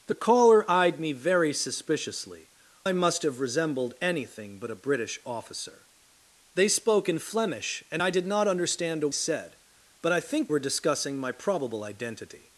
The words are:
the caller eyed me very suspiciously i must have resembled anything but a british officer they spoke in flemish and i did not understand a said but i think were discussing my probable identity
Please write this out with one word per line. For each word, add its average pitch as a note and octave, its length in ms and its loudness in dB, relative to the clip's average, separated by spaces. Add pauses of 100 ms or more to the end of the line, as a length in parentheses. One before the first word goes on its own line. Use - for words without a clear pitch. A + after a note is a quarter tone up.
the E3 80 0
caller A#3 540 8
eyed F3+ 300 4
me D#3 140 -2
very D#3 400 2
suspiciously G2+ 960 -4 (340)
i F#3+ 100 0
must F3 300 2
have C3 180 -2
resembled C3 600 -2
anything A2 580 -4
but A2+ 120 -8
a A2 40 -8
british A#2 500 -4
officer - 640 -12 (680)
they F#3+ 140 4
spoke G3+ 400 2
in D#3+ 100 0
flemish E3+ 720 -4
and D#3+ 120 -2
i F#3 100 2
did F3+ 160 0
not G#3 200 2
understand E3+ 560 -2
a D3 80 0
said B2+ 460 -4 (440)
but E3+ 100 0
i E3+ 80 2
think C#4+ 300 -2
were D3+ 120 0
discussing C#3 580 -2
my B2+ 140 -6
probable B2+ 520 -4
identity G#2+ 640 -12 (100)